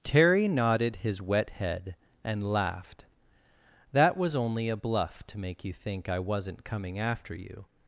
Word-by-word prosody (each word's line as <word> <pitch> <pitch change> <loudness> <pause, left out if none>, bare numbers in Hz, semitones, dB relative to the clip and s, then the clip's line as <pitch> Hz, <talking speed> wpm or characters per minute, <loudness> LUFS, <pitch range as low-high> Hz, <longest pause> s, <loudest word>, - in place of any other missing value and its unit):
Terry 175 +8 +7
nodded 115 - +2
his 100 +1 -3
wet 100 +3 +1
head 90 0 -5 0.3
and 105 -2 -3
laughed. 95 -3 -2 0.9
"That 155 +6 +6
was 175 -4 0
only 115 -2 -1
a 110 -1 -1
bluff 110 0 -2
to 105 +1 -11
make 90 -1 -8
you 95 - -5
think 95 -2 -8
I 90 0 -1
wasn't 95 -1 -4
coming 100 -3 -6
after 115 +1 -3
you. - - -13
105 Hz, 160 wpm, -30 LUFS, 95-115 Hz, 0.9 s, Terry